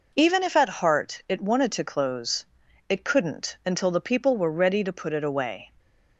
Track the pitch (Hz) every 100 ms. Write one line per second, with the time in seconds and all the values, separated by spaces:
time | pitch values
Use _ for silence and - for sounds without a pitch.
0 | _ - 330 370 370 311 233 - 170 147
1 | 98 - - 190 196 254 262 - 156 -
2 | 135 127 120 - - _ _ _ _ 196
3 | - 277 170 - - - 185 180 185 175
4 | - 247 269 240 165 156 185 202 190 180
5 | 165 151 147 139 123 92 - _ _ _
6 | _